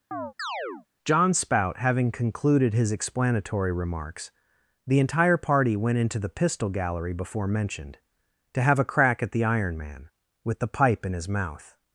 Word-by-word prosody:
John 175 Hz, +4 st, +4 dB
Spout 100 Hz, -, +1 dB
having 125 Hz, -1 st, +2 dB
concluded 125 Hz, +1 st, +2 dB
his 115 Hz, -3 st, +2 dB
explanatory 105 Hz, -5 st, -1 dB
remarks, 85 Hz, -3 st, -7 dB, 0.6 s
the 135 Hz, +1 st, +4 dB
entire 165 Hz, +6 st, +4 dB
party 135 Hz, -8 st, +2 dB
went 120 Hz, +3 st, 0 dB
into 115 Hz, 0 st, -1 dB
the 105 Hz, -1 st, -4 dB
pistol 160 Hz, -11 st, -1 dB
gallery 90 Hz, -2 st, -4 dB
before 95 Hz, +3 st, -5 dB
mentioned, 100 Hz, -8 st, -4 dB, 0.5 s
to 130 Hz, -, -1 dB
have 145 Hz, +1 st, +5 dB
a 135 Hz, -, +4 dB
crack 130 Hz, -4 st, +3 dB
at 115 Hz, -, -2 dB
the 115 Hz, -1 st, 0 dB
iron 105 Hz, -7 st, 0 dB
man, 75 Hz, 0 st, -13 dB, 0.3 s
with 115 Hz, -1 st, -3 dB
the 125 Hz, -, -2 dB
pipe 120 Hz, -3 st, +2 dB
in 95 Hz, -, -4 dB
his 85 Hz, +1 st, -7 dB
mouth. 95 Hz, -7 st, -6 dB
110 Hz, 155 wpm, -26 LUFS, 95-130 Hz, 0.6 s, have